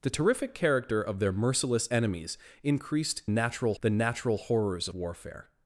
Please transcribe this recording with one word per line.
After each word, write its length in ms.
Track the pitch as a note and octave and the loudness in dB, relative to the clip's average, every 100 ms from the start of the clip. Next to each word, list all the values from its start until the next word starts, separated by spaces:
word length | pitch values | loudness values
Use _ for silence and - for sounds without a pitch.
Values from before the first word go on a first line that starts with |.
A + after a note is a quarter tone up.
The 80 | - | -2
terrific 440 | - F3 B3+ C4 | 2 2 2 -2
character 460 | - D#3+ C3 A#2+ A2 | 0 2 2 2 -2
of 180 | A2 G2 | 0 0
their 120 | G2+ | 0
merciless 560 | F#2 A#2+ C3 C3+ A#2 - | 2 2 2 2 0 2
enemies 480 | A#2+ A2+ E2+ D#2+ - - - | 2 2 -2 -6 -12 -18 -6
increased 600 | C#3+ C#3+ - D3+ D#3 - - | 0 0 0 -2 -2 -4 0
natural 480 | G#2+ A#2 - A#2 G2+ | 0 0 0 -2 0
the 80 | A2 | 0
natural 480 | G#2+ A2+ A#2 A#2+ G#2 | 2 0 0 -2 -2
horrors 520 | - A#2 G#2 F2 F#2 | 0 0 0 -2 -6
warfare. 560 | F2+ F2 E2+ - - - _ | -6 -6 -8 -14 -16 -20 _